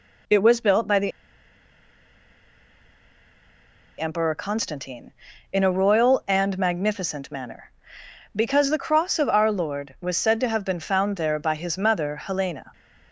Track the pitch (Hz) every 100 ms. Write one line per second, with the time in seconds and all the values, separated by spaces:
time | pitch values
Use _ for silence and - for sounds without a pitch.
0 | _ _ _ 208 214 233 208 196 196 202
1 | 196 - _ _ _ _ _ _ _ _
2 | _ _ _ _ _ _ _ _ _ _
3 | _ _ _ _ _ _ _ _ _ -
4 | 160 165 165 151 196 220 - 143 - 120
5 | 123 _ - - _ 190 190 180 196 214
6 | 247 262 - 190 196 185 180 175 208 208
7 | 180 147 139 143 123 - - _ - -
8 | - - - 202 226 285 277 294 - 311
9 | 359 - 262 214 220 202 156 143 143 -
10 | 180 175 220 226 240 220 196 175 - 190
11 | 202 185 156 151 156 151 170 180 208 202
12 | 147 147 - 190 190 143 - - _ _
13 | _